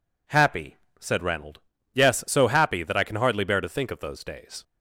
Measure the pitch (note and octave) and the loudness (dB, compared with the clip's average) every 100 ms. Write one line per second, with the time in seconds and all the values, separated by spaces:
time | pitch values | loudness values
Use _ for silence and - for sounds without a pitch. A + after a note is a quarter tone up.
0 | _ _ _ D3 D3 F2 C#2+ _ _ _ | _ _ _ 2 4 0 -10 _ _ _
1 | - G#2 F2 E2 D2+ - _ _ _ B2+ | -4 -2 0 -4 -8 -20 _ _ _ 4
2 | C3+ A2+ - C#3+ A#2+ C#3+ D3+ F#2 E2 G2 | 4 4 -2 2 4 4 2 0 -2 -2
3 | F#2+ G#2 B2+ G#2 G2 G2 E2+ - C3 G#2 | -2 0 0 0 0 -2 -2 -6 -6 -8
4 | D#2 C#2 - D2+ - - _ _ | -10 -10 -12 -14 -16 -18 _ _